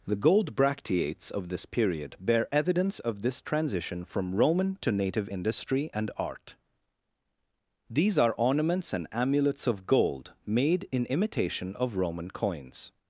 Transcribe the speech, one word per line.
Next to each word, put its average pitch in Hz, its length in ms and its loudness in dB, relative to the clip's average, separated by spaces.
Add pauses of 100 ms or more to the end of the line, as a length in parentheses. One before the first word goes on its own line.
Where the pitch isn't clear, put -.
The 104 80 2
gold 151 400 4
bracteates 92 720 0
of 92 200 -4
this 90 180 -4
period 85 520 0
bear 113 320 2
evidence 175 480 0
of 104 220 -4
this 120 180 -2
transition 101 640 -2
from 92 300 -2
Roman 175 480 2
to - 100 0
native 101 380 0
industry 110 680 -2
and 107 260 -4
art. 76 380 -8 (1300)
These 170 300 2
are 117 160 4
ornaments 151 580 0
and 87 180 -4
amulets 139 560 0
of 101 200 -2
gold 85 480 2 (100)
made 139 480 0
in 123 140 0
imitation 113 680 -2
of 123 200 -2
Roman 87 340 -2
coins. 76 600 -4 (180)